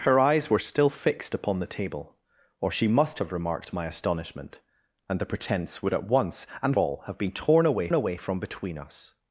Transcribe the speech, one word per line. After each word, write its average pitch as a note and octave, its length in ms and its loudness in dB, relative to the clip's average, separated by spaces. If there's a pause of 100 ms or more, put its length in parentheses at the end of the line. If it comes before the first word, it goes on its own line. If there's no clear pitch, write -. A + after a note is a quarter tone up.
Her C3 160 6
eyes D3 300 4
were G#2 100 4
still - 300 4
fixed - 460 -2
upon F#2+ 240 -2
the F2+ 80 -4
table, D#2+ 480 -6 (440)
or F#2+ 120 0
she - 160 2
must C3+ 320 2
have F2+ 120 -2
remarked E2+ 400 -4
my F2 140 -2
astonishment D#2+ 720 -4 (520)
and F#2 80 -2
the - 60 0
pretence - 580 -2
would G2 100 0
at F2+ 120 -2
once A2+ 420 2 (140)
and C3+ 180 2
all D#2 300 0
have G2+ 100 -8
been G2 140 -2
torn D#3+ 340 4
away G#2 280 0
away G#2 240 0
from F#2+ 220 -4
between F2+ 380 -6
us. - 380 -10 (160)